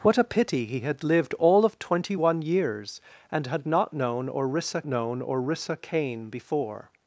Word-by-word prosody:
What 215 +2 +6
a 240 - +7
pity 210 - 0
he 130 +4 -5
had 145 +4 -4
lived 160 -2 +2
all 185 +6 +7
of 220 -1 +3
twenty 175 +3 -1
one 165 -2 +2
years 150 - -2 0.3
and 155 -3 -1
had 155 +2 -4
not 160 0 +2
known 125 -2 -2
Orissa 160 +6 -2
known 120 -2 -2
Orissa 150 +6 -2
Kane 130 -10 -4
before! 125 -1 -5
150 Hz, 170 wpm, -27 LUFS, 125-170 Hz, 0.3 s, a